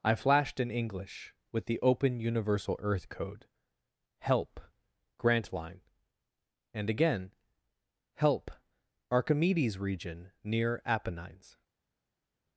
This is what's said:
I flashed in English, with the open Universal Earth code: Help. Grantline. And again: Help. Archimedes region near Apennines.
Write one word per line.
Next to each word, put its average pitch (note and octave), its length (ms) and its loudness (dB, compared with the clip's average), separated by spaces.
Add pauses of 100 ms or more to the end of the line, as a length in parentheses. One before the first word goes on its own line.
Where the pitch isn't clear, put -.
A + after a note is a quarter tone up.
I A2 120 4
flashed C#3+ 440 2
in B2 120 -2
English, G#2 640 -6 (160)
with A2+ 160 -2
the A#2 140 0
open B2+ 380 2
Universal G#2+ 600 0
Earth G2+ 280 -2
code: G2 380 -10 (720)
Help. - 420 -2 (600)
Grantline. F#2 600 0 (920)
And G#2+ 160 -2
again: A2 460 0 (800)
Help. D3 360 2 (600)
Archimedes D3 680 2
region F#2 540 -6 (120)
near A#2 440 0
Apennines. F2+ 720 -4 (1000)